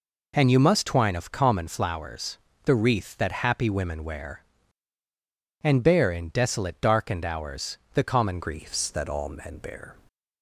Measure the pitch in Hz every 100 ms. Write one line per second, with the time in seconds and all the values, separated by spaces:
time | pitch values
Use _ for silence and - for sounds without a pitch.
0 | _ _ _ 147 131 127 147 208 - 135
1 | 107 87 - - 131 98 82 - 92 82
2 | 69 57 - - _ _ - 123 117 104
3 | - - 98 - 123 117 117 98 90 80
4 | 78 73 73 - _ _ _ _ _ _
5 | _ _ _ _ _ _ 156 135 117 180
6 | 110 85 85 - 120 - 90 - 113 110
7 | - 90 82 80 76 69 - - _ -
8 | 131 127 104 87 82 80 - - - -
9 | 76 73 71 - - 76 - - - -
10 | _ _ _ _